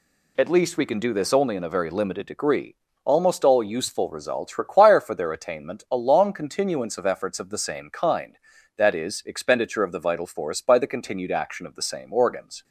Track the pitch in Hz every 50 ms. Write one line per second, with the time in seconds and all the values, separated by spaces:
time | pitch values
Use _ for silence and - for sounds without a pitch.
0 | _ _ _ _ _ _ _ - 135 127 170 180 175 160 - - 139 - 117 104
1 | 104 120 107 101 92 - 135 135 143 123 104 92 87 82 85 92 85 80 82 101
2 | 104 95 87 101 95 - 95 - 143 147 135 90 62 57 _ _ _ _ _ _
3 | _ - 139 165 180 185 165 - - 139 131 123 113 101 110 127 127 - - -
4 | 95 82 82 78 76 71 65 67 90 - - - - - - 190 208 220 196 147
5 | - - 110 90 90 80 78 - - - 82 76 71 80 92 107 - _ 131 127
6 | 117 127 143 175 202 208 196 - 151 139 - - 196 196 170 139 117 104 - -
7 | 90 95 92 - - 95 - - 101 92 104 - - - 78 71 71 76 - -
8 | - 165 135 87 67 57 _ _ _ _ _ _ _ _ _ - 104 104 92 82
9 | 80 92 - - _ 110 98 - - - 127 120 110 - - 113 101 90 85 87
10 | 78 87 87 82 87 - - - 76 76 - - _ - 123 123 135 - - 123
11 | - - 110 92 90 90 87 80 78 - - - 87 78 _ - - - - 67
12 | 65 65 92 120 123 110 92 - - _ - - _ _